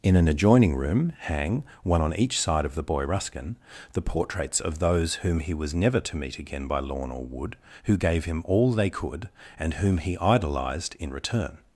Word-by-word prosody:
In 95 -2 +6
an 85 -2 +7
adjoining 100 - +7
room 120 - 0
hang, 85 - -2 0.2
one 85 -3 +3
on 80 +2 0
each 125 +5 +2
side 80 -2 +2
of 75 - -6
the - - -4
boy 70 - -2
Ruskin, 70 - -4 0.4
the - - -1
portraits - - -1
of 80 -1 -5
those 85 -1 +2
whom 85 -4 -1
he 80 +2 -5
was 75 0 -5
never 115 +7 +3
to 85 - -6
meet 65 -4 -7
again 70 -1 -8
by - - -1
lawn 70 -1 -6
or 65 0 -9
wood, 65 0 -9 0.3
who 105 - +3
gave 80 -2 +1
him 80 -1 -3
all 115 +7 +4
they 105 -4 +2
could, - - -8 0.3
and 80 0 -3
whom 95 -2 +2
he 90 +3 -4
idolised 85 - +1
in - - -8
return. - - -4
85 Hz, 205 wpm, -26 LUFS, 75-100 Hz, 0.4 s, an